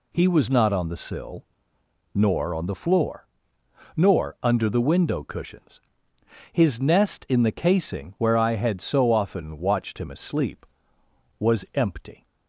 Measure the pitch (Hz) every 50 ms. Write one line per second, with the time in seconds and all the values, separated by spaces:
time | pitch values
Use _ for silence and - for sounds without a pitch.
0 | _ _ _ 165 180 185 175 160 117 107 135 123 110 107 98 92 87 82 87 -
1 | - - 95 76 58 58 87 - _ _ _ _ _ _ _ _ _ _ _ _
2 | _ _ _ 98 107 104 87 78 73 85 85 82 85 92 98 - - 165 185 180
3 | 135 - - - _ _ _ _ _ _ _ _ _ _ _ _ - - - 156
4 | 170 202 180 113 71 73 - _ - 120 120 117 113 107 101 120 120 139 170 185
5 | 180 131 107 80 73 - - 87 80 - - - _ _ - - _ _ _ _
6 | _ _ _ _ _ _ - - - - _ - 165 151 117 117 131 143 165 196
7 | 208 - - - - _ 131 120 117 113 - - - 175 196 190 - - 107 76
8 | 71 85 - _ 113 113 113 113 113 117 117 98 110 117 104 90 - - - 139
9 | 127 117 113 110 101 - - 90 76 78 78 76 85 98 104 - - - - -
10 | 90 69 71 - - - - 151 143 87 - _ - _ _ _ _ _ _ _
11 | _ _ _ _ _ _ _ _ 101 113 117 104 - _ - 143 123 98 - -
12 | _ - - _ _ _ _ _ _